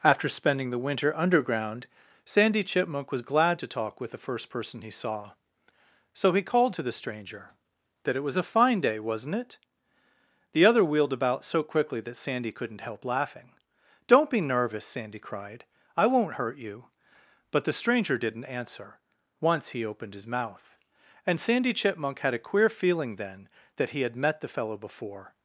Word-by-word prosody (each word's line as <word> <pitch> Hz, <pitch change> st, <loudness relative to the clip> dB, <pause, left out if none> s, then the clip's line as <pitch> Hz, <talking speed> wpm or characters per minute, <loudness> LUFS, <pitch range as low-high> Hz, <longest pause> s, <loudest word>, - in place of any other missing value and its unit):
After -, -, +6 dB
spending 135 Hz, -3 st, +2 dB
the 120 Hz, -, -2 dB
winter 145 Hz, +3 st, 0 dB
underground 125 Hz, -9 st, +1 dB, 0.4 s
Sandy 215 Hz, 0 st, +4 dB
Chipmunk 175 Hz, -7 st, -1 dB
was 130 Hz, -, -2 dB
glad 160 Hz, +7 st, +3 dB
to -, -, -6 dB
talk 110 Hz, -2 st, -5 dB
with -, -, -8 dB
the -, -, -10 dB
first -, -, -6 dB
person 120 Hz, -, -7 dB
he 110 Hz, 0 st, -13 dB
saw. 105 Hz, -1 st, -5 dB, 0.8 s
So 190 Hz, -2 st, +3 dB
he 195 Hz, -, +4 dB
called 245 Hz, +6 st, +3 dB
to -, -, -5 dB
the 125 Hz, -, -3 dB
stranger 105 Hz, -4 st, -8 dB, 0.5 s
that -, -, 0 dB
it 135 Hz, -, -2 dB
was 145 Hz, +4 st, -3 dB
a 185 Hz, -, +3 dB
fine 235 Hz, +1 st, +4 dB
day, 110 Hz, -10 st, 0 dB
wasn't 110 Hz, -, -4 dB
it? 245 Hz, +2 st, -7 dB, 1.0 s
The 330 Hz, +2 st, +8 dB
other 230 Hz, -3 st, +8 dB
wheeled 150 Hz, -3 st, +2 dB
about 130 Hz, 0 st, 0 dB
so 165 Hz, -2 st, +1 dB
quickly 155 Hz, -5 st, -1 dB
that 120 Hz, +2 st, -11 dB
Sandy 125 Hz, -4 st, -4 dB
couldn't 110 Hz, -2 st, -9 dB
help -, -, -11 dB
laughing. -, -, -3 dB, 0.5 s
"Don't 275 Hz, +5 st, +8 dB
be 235 Hz, -6 st, +1 dB
nervous!" 125 Hz, -, -1 dB
Sandy 110 Hz, -4 st, -7 dB
cried. 105 Hz, +2 st, -12 dB, 0.3 s
"I 220 Hz, -, +6 dB
won't 245 Hz, -3 st, +2 dB
hurt 125 Hz, +1 st, -4 dB
you!" 115 Hz, -1 st, -12 dB, 0.6 s
But -, -, +1 dB
the -, -, +1 dB
stranger 235 Hz, -4 st, +2 dB
didn't 120 Hz, +3 st, -5 dB
answer. 120 Hz, -, -10 dB, 0.4 s
Once 165 Hz, -1 st, +1 dB
he 120 Hz, -3 st, -5 dB
opened 105 Hz, -1 st, -9 dB
his 100 Hz, +2 st, -13 dB
mouth. 120 Hz, -1 st, -6 dB, 0.5 s
And 175 Hz, -2 st, +1 dB
Sandy 245 Hz, +4 st, +3 dB
Chipmunk 155 Hz, -11 st, -1 dB
had 135 Hz, -2 st, 0 dB
a 120 Hz, -, -6 dB
queer 215 Hz, +2 st, +5 dB
feeling 165 Hz, -, -1 dB
then 95 Hz, -1 st, -11 dB, 0.3 s
that -, -, -1 dB
he 140 Hz, -, -3 dB
had 120 Hz, -1 st, -3 dB
met 155 Hz, +4 st, 0 dB
the -, -, -9 dB
fellow 110 Hz, -1 st, -4 dB
before. 100 Hz, -1 st, -13 dB
135 Hz, 180 wpm, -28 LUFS, 115-180 Hz, 1.0 s, The